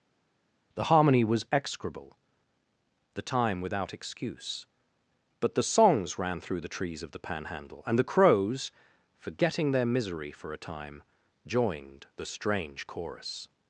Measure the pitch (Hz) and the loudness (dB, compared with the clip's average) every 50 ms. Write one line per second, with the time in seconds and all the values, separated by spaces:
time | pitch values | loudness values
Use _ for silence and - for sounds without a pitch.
0 | _ _ _ _ _ _ _ _ _ _ _ _ _ _ _ - - - 165 156 | _ _ _ _ _ _ _ _ _ _ _ _ _ _ _ -4 2 6 8 8
1 | 151 151 131 123 117 107 117 113 - _ - 139 - - - - - 90 69 - | 8 8 6 6 6 4 2 0 0 _ -2 -2 -2 -2 -10 -8 -8 -8 -8 -10
2 | 69 65 - _ _ _ _ _ _ _ _ _ _ _ _ _ _ _ _ _ | -16 -16 -20 _ _ _ _ _ _ _ _ _ _ _ _ _ _ _ _ _
3 | _ _ _ - - - 135 123 120 110 95 90 90 90 101 101 92 87 - - | _ _ _ -10 -6 0 0 2 2 2 0 -2 -4 -4 -4 -4 -4 -6 -8 -14
4 | - - - - 135 113 73 - - - - - - _ _ _ _ _ _ _ | -14 -14 -10 -8 -8 -8 -8 -10 -12 -12 -12 -12 -14 _ _ _ _ _ _ _
5 | _ _ _ _ _ _ _ _ - 117 - 131 120 - - - 226 202 156 110 | _ _ _ _ _ _ _ _ -2 0 0 0 -2 2 6 6 8 8 6 4
6 | 90 87 - - 95 90 87 85 - - 98 87 - 82 - - 98 87 82 76 | 0 -4 -4 -4 -4 -4 -4 -6 -4 -4 -6 -4 -4 -8 -6 -6 -6 -6 -6 -8
7 | 82 73 - - - - 90 76 76 - 85 76 71 69 76 71 - 120 117 117 | -10 -12 -12 -14 -8 -8 -8 -6 -6 -8 -10 -10 -12 -12 -16 -12 -4 0 2 2
8 | 131 - - 190 196 175 123 101 98 104 127 135 - - _ _ _ _ _ _ | 2 2 4 6 8 8 8 6 2 -2 -2 -6 -8 -10 _ _ _ _ _ _
9 | _ _ _ _ - - 80 - 170 160 - - 156 143 135 131 123 120 120 127 | _ _ _ _ -12 -12 -2 0 0 0 2 0 0 0 2 2 2 2 0 0
10 | 113 98 87 80 76 73 71 - - 78 78 - - - 82 76 73 73 73 71 | -2 -2 -6 -6 -8 -10 -12 -12 -10 -10 -10 -10 -10 -10 -10 -10 -10 -12 -14 -18
11 | - _ _ _ _ _ _ _ _ 78 101 123 120 104 82 71 69 69 67 69 | -20 _ _ _ _ _ _ _ _ -2 0 2 2 2 -2 -4 -10 -16 -18 -20
12 | - _ _ - 82 - - - - 104 104 98 85 73 69 71 - - - 92 | -20 _ _ -12 -10 -10 -10 -6 -2 0 0 0 -2 -6 -10 -12 -14 -10 -10 -10
13 | 85 76 64 58 - - - - - _ _ _ _ | -8 -8 -10 -12 -12 -12 -12 -12 -14 _ _ _ _